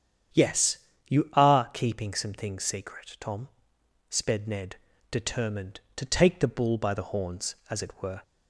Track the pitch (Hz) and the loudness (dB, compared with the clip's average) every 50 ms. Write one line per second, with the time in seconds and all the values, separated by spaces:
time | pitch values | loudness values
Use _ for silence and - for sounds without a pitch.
0 | _ _ _ _ _ _ _ 160 139 - - - - - - - _ _ _ _ | _ _ _ _ _ _ _ 4 4 4 2 0 0 0 0 -4 _ _ _ _
1 | _ - 131 143 151 - - 143 143 143 143 131 117 - - - 131 117 110 - | _ 0 0 0 0 2 4 6 8 8 8 6 4 0 -4 -4 -4 -2 -2 -4
2 | 110 101 95 - - 107 95 - - 104 95 95 - - - 98 - - - - | -8 -6 -6 -6 -6 -6 -8 -8 -8 -8 -8 -6 -6 -6 -6 -6 -10 -12 -16 -16
3 | - - - _ - 113 104 104 127 - _ _ _ _ _ _ _ _ _ _ | -18 -18 -18 _ -8 -8 -6 -6 -8 -14 _ _ _ _ _ _ _ _ _ _
4 | _ _ - - - - 113 104 104 110 107 101 95 92 - - _ _ _ _ | _ _ -6 -4 0 0 0 0 -2 -4 -6 -6 -6 -10 -14 -18 _ _ _ _
5 | _ _ - 117 - - - 127 117 107 104 104 95 95 - - _ _ _ - | _ _ -6 -4 -4 -2 -4 -2 -2 -2 -4 -6 -8 -10 -14 -18 _ _ _ -10
6 | 135 - - - 175 185 175 - - 120 - - 123 117 117 110 - 101 101 104 | -4 -4 4 6 6 6 6 2 -2 -2 0 -2 0 0 0 0 0 -2 -2 -2
7 | - - - 104 92 87 87 95 - - - _ _ _ 117 98 95 90 - - | -4 -4 -4 -4 -4 -4 -6 -8 -8 -8 -10 _ _ _ -8 -8 -8 -10 -10 -8
8 | - 95 92 90 _ _ _ _ _ | -8 -8 -8 -10 _ _ _ _ _